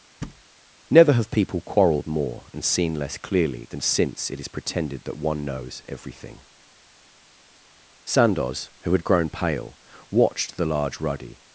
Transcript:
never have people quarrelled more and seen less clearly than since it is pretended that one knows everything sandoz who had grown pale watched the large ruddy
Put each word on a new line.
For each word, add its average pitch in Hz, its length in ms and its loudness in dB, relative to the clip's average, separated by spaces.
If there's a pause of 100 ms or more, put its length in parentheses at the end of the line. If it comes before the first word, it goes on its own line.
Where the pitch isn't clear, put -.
(880)
never 156 240 8
have 117 180 2
people 92 300 0
quarrelled 82 440 2
more 69 480 -4
and 76 100 -8
seen 85 300 0
less 73 240 -4
clearly 71 540 0
than 73 100 -8
since - 480 -2
it 69 100 -8
is 71 80 -10
pretended 76 580 -6
that - 120 -8
one 76 260 -2
knows 65 460 -8
everything 64 540 -14 (1600)
sandoz 82 640 2 (120)
who 87 100 0
had 87 120 4
grown 85 280 2
pale 62 480 -4 (320)
watched - 460 0
the 90 80 0
large 73 360 -2
ruddy 69 400 -6 (120)